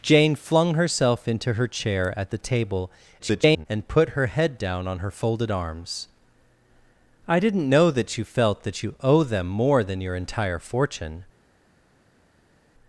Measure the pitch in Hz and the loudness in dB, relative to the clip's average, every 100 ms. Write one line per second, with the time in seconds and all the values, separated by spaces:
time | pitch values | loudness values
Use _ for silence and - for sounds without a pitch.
0 | - 151 156 143 - 160 175 160 170 - | 6 6 6 0 2 2 2 0 0 2
1 | 127 120 - 113 - 110 123 - 113 95 | 2 2 0 -2 -2 -2 -2 -2 -2 0
2 | 92 104 98 110 - 123 107 95 90 _ | 0 -2 -6 -6 -4 -2 -2 -4 -6 _
3 | - _ - 208 156 151 78 107 - 156 | -20 _ -4 2 4 2 -2 -6 0 0
4 | 160 147 127 147 160 123 95 90 92 92 | 2 0 -2 0 -2 -2 -6 -4 -6 -6
5 | 98 - 117 113 113 98 82 82 85 - | -8 -4 -4 -2 -2 -2 -4 -10 -12 -12
6 | - _ _ _ _ _ _ _ _ _ | -14 _ _ _ _ _ _ _ _ _
7 | _ _ - 170 220 196 135 143 175 127 | _ _ -2 2 2 0 4 6 6 2
8 | 107 - 107 - 113 101 104 - 107 - | -4 -6 -4 2 2 0 -6 -6 -10 -2
9 | 131 151 143 104 90 101 131 139 98 95 | 4 4 4 -2 -2 0 2 2 0 -4
10 | 92 90 90 - 101 85 - 120 139 - | -4 -6 -6 -4 -4 -6 -6 -2 -2 -4
11 | 80 82 90 _ _ _ _ _ _ _ | -10 -12 -18 _ _ _ _ _ _ _
12 | _ _ _ _ _ _ _ _ | _ _ _ _ _ _ _ _